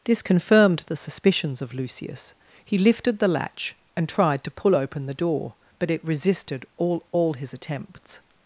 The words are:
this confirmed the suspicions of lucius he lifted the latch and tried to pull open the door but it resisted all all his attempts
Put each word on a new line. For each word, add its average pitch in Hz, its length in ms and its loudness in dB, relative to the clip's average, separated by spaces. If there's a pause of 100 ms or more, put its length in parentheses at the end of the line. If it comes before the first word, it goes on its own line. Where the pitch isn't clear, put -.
this 233 180 2
confirmed 190 640 4
the 160 100 -6
suspicions - 680 -2
of 120 100 -10
lucius - 600 -10 (280)
he - 140 -2
lifted 220 420 4
the 208 100 2
latch - 480 -4 (200)
and 165 100 0
tried 151 380 2
to 147 60 -6
pull 196 240 2
open 135 320 -2
the 135 100 -8
door 151 380 -2 (240)
but 175 100 -2
it 165 160 -4
resisted 160 640 -2 (100)
all 175 360 -2
all 170 200 2
his 131 220 -10
attempts - 640 -12 (240)